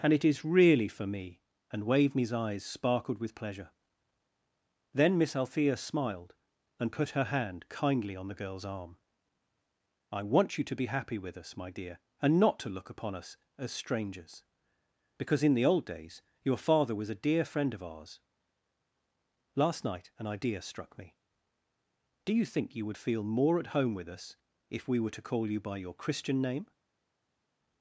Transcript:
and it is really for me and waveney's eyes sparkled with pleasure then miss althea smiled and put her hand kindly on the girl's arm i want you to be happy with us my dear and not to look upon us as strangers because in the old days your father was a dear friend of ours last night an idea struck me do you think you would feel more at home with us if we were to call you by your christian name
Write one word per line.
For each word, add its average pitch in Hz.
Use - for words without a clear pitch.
and 156
it 151
is 151
really 160
for 101
me 95
and 104
waveney's 131
eyes 110
sparkled 120
with 110
pleasure 98
then 165
miss 160
althea 135
smiled 104
and 117
put 147
her 139
hand 117
kindly 120
on 92
the 98
girl's 95
arm 92
i 101
want 117
you 156
to -
be 123
happy 117
with 92
us -
my 92
dear 90
and 151
not 208
to -
look 95
upon 107
us -
as 127
strangers 98
because 139
in 147
the 120
old 170
days 82
your 131
father 147
was 104
a 110
dear 156
friend 143
of 92
ours 80
last 165
night 92
an 110
idea 107
struck -
me 95
do 208
you 226
think -
you 110
would 107
feel 113
more 131
at 143
home 131
with 90
us -
if -
we 123
were 110
to -
call 113
you 107
by 101
your 90
christian 139
name 131